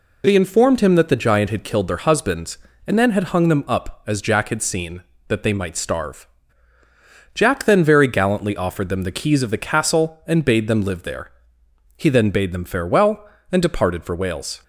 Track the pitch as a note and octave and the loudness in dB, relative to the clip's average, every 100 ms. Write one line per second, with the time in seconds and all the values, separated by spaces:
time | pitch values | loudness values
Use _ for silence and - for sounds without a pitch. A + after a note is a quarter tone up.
0 | _ _ G3 G3+ F#3+ A3+ C4 C4 G3 F3 | _ _ 2 4 4 4 4 4 4 4
1 | D#3+ B2 A#2 G#2 G2+ G#2+ - A2 F2+ F2 | 2 0 2 2 0 -4 -4 -2 -2 -2
2 | - D#3 G#2 E2 E2 - - _ - G3+ | 0 0 0 -6 -8 -16 -20 _ -4 0
3 | B3 G3+ F3+ F3 E3+ D3+ C#3 A2+ - - | 2 0 0 0 2 2 0 -4 -4 -12
4 | - G#2 - G#2+ G#2 A2 - F#2+ F2 F2+ | -6 -4 0 0 0 -6 -6 -6 -8 -12
5 | _ _ _ G#2+ A2 G2+ F2+ - - E2+ | _ _ _ -2 -2 -2 -4 -8 -6 -6
6 | D2+ B1+ - _ _ _ _ _ _ _ | -6 -14 -20 _ _ _ _ _ _ _
7 | _ - _ - A3 C#4 - G3 D#3 D3 | _ -20 _ 0 0 2 2 4 6 6
8 | C3+ G#2+ G2 G2+ G#2 G2+ F#2 - F#2 F#2+ | 4 2 0 0 -4 -4 -6 -6 -6 -4
9 | F#2 - D3+ C#3+ A#2+ G#2 - D#3 - E3 | -4 -6 -2 0 0 -4 -2 -2 0 0
10 | D#3+ - - E3 C#3 A2+ A2 A2+ G2 F2 | -2 -6 -2 0 2 0 0 -2 -2 -6
11 | - B1+ - _ _ _ _ _ _ _ | -10 -12 -14 _ _ _ _ _ _ _
12 | D#3+ B2+ G#2+ F#2+ G2 F2+ E2+ F#2 F2 D3 | 2 2 2 0 -2 -6 -6 -6 0 2
13 | G#3 G#3+ - _ _ F#3 E3+ - F#2+ F2 | 2 0 -12 _ _ 0 0 0 -2 -2
14 | - E2+ F#2 D2+ - - | -8 -6 -4 -6 -10 -14